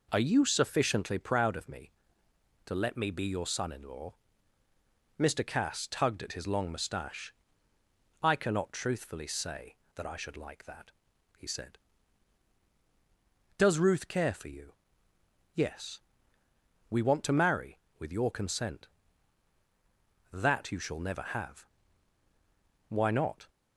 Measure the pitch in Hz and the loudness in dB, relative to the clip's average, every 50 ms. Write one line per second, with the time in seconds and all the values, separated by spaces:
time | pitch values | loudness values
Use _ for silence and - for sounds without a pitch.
0 | _ _ - 104 113 147 220 277 285 - - - 139 - - 156 139 - - 107 | _ _ 2 2 4 6 6 6 6 6 4 2 2 4 4 2 2 4 2 0
1 | 95 - 101 92 _ - 127 120 117 113 92 82 - - 69 64 65 - _ _ | 0 0 -4 -4 _ 0 2 4 4 2 0 -2 -10 -10 -14 -14 -16 -20 _ _
2 | _ _ _ _ _ _ _ _ _ _ _ _ _ - 95 92 107 120 - 123 | _ _ _ _ _ _ _ _ _ _ _ _ _ -6 -2 0 0 -2 -2 -2
3 | 107 101 87 87 98 98 95 90 85 - - - 92 85 73 67 69 67 65 67 | -4 -4 -2 -4 -4 -2 -2 -2 -2 -2 -2 -4 -4 -6 -6 -10 -12 -14 -12 -10
4 | 73 90 - _ _ _ _ _ _ _ _ _ _ _ _ _ _ _ _ _ | -12 -12 -14 _ _ _ _ _ _ _ _ _ _ _ _ _ _ _ _ _
5 | _ _ _ - 147 151 - - 123 - - 131 117 - - - - - - - | _ _ _ 2 2 2 2 0 -2 0 0 0 0 0 -4 -6 -8 -8 0 2
6 | 143 127 107 95 - - - 90 82 98 101 101 95 85 80 - - - - 92 | 2 2 2 -2 -10 -8 -8 -6 -2 0 0 0 0 -2 -4 -4 -4 -4 -4 -4
7 | 78 - - - - - _ _ _ _ _ _ _ _ _ _ _ _ _ _ | -4 -6 -10 -12 -14 -14 _ _ _ _ _ _ _ _ _ _ _ _ _ _
8 | _ _ _ _ - 160 156 - - 123 107 104 90 - - - - 123 127 107 | _ _ _ _ 2 2 2 2 0 0 0 0 0 -2 -8 -4 0 0 0 -2
9 | - - - 80 78 71 - - - 87 73 - 62 - - _ _ _ _ - | -4 -10 -10 -10 -8 -6 -6 -6 -4 -6 -8 -8 -12 -16 -20 _ _ _ _ -10
10 | 85 78 80 78 - - 78 78 73 71 69 _ - - 73 - - - _ _ | -8 -8 -8 -8 -10 -10 -10 -12 -12 -12 -14 _ -14 -14 -14 -14 -18 -20 _ _
11 | _ _ _ _ _ _ _ _ - - - - 65 - - _ _ _ _ _ | _ _ _ _ _ _ _ _ -10 -8 -8 -8 -8 -12 -16 _ _ _ _ _
12 | _ _ _ _ _ _ _ _ _ _ _ _ _ _ _ _ _ _ _ _ | _ _ _ _ _ _ _ _ _ _ _ _ _ _ _ _ _ _ _ _
13 | _ _ _ _ _ _ _ _ _ _ _ - 196 202 165 156 175 190 190 - | _ _ _ _ _ _ _ _ _ _ _ 6 6 6 6 6 6 6 6 4
14 | - _ - 185 170 139 101 - - 73 69 69 71 71 - _ _ _ _ _ | 0 _ -2 0 0 0 0 -2 -10 -12 -12 -12 -14 -16 -20 _ _ _ _ _
15 | _ _ _ _ _ _ _ _ _ _ _ - 143 - - - - - - - | _ _ _ _ _ _ _ _ _ _ _ 0 0 0 -2 -10 -14 -14 -14 -16
16 | _ _ _ _ _ _ _ _ _ _ _ _ _ _ _ _ _ _ 110 117 | _ _ _ _ _ _ _ _ _ _ _ _ _ _ _ _ _ _ 0 2
17 | 113 127 143 156 - - 143 147 170 180 151 82 62 - - _ _ _ _ _ | 4 4 4 4 4 2 4 4 4 4 2 0 -4 -10 -16 _ _ _ _ _
18 | 80 76 85 104 127 117 - - 101 92 - - 123 101 73 - - _ _ _ | -8 -4 -2 0 0 0 0 -2 -4 -4 -2 -4 -4 -4 -6 -8 -16 _ _ _
19 | _ _ _ _ _ _ _ _ _ _ _ _ _ _ _ _ _ _ _ _ | _ _ _ _ _ _ _ _ _ _ _ _ _ _ _ _ _ _ _ _
20 | _ _ _ _ _ _ - 92 101 139 143 - - - 107 90 - - 78 78 | _ _ _ _ _ _ -8 0 2 2 2 2 -2 -6 -6 -6 -4 -6 -6 -4
21 | 87 95 95 - - - - 117 92 - 71 - - _ _ _ _ _ _ _ | -4 -4 -4 -4 -6 -6 -6 -6 -6 -6 -12 -20 -20 _ _ _ _ _ _ _
22 | _ _ _ _ _ _ _ _ _ _ _ _ _ _ _ _ _ _ 107 107 | _ _ _ _ _ _ _ _ _ _ _ _ _ _ _ _ _ _ 0 2
23 | 110 107 107 127 156 - - _ - _ _ _ _ _ _ | 4 4 4 2 0 0 -4 _ -20 _ _ _ _ _ _